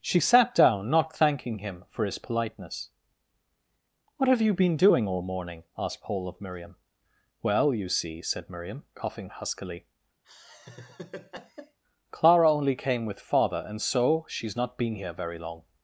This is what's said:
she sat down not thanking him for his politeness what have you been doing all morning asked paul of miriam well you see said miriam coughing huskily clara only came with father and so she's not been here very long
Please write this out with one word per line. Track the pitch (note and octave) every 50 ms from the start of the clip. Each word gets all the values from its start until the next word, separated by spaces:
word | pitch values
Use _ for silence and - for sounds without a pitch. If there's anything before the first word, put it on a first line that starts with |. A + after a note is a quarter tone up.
| -
she | - - F3+
sat | - - - B3 A#3+ A#3+ -
down | - D#3 C3 G#2+ G2 G2 A2+
not | C#3+ D#3+ D#3 - -
thanking | - D#3+ D3+ C#3+ C3+ - B2 A2+ G2
him | G2+ G#2 F2+ F2 -
for | _ _ - A2
his | G2+ -
politeness | - - - A#2 A#2 A#2 A2 - - F#2 E2+ - - - _ _ _ _ _ _ _ _ _ _ _ _ _ _ _ _ _ _ _ _ _ _ _ _ _ _
what | _ C4+ B3
have | C4 A3+
you | A3 G#3+
been | F#3+ F3 F#3 F3+ E3
doing | D3 F#3 G#3 F3+ C3+ A2
all | G2 F#2 F#2
morning | F2+ F#2 F#2 F#2 F2 F2 E2+ E2 - _ _
asked | - G2+ F2+ - -
paul | - - G#2 F#2+ F#2
of | F#2 F2+ _
miriam | G2 F#2 F#2 F2+ E2+ F2 F2+ _ _ _ _ _ _ _ _ _ _ _ _ _ -
well | A2+ G2+ A2 C#3 D3+
you | B2+ A2 F#2+
see | F2 - - - E2 D#2+ E2 -
said | - - G2 F2+ -
miriam | F2+ F2 E2+ F2+ A2+ D3 - _ _
coughing | - - A2 - - G2 F#2
huskily | - - - - - - F#2+ F2+ F2 E2+ _ _ _ _ _ _ _ _ _ _ - - - - - - - - A#2+ - A#2+ - - - F3 - - F3 - _ - F3 - _ _ - C#4+ _ _ _ _ _ _ _ _ _
clara | - - - E3 F3 E3+ E3 D#3
only | D3+ D3 C#3+ C#3 C3
came | B2+ - C3+ B2+ A#2 A2+
with | G#2+ G2+ -
father | - - - C3+ A#2 G#2 - E2+ D2
and | F2 G#2+ G#2+
so | - - - B2+ A#2+ C3+ D#3+ D#3+ D#3
she's | - - - - G#2+ G2
not | A#2+ B2 B2 _
been | - A#2+ A#2 A2
here | F#2+ G2 F2+ E2
very | - F2+ E2+ E2+
long | E2 E2 E2 E2 E2 _ _ _ _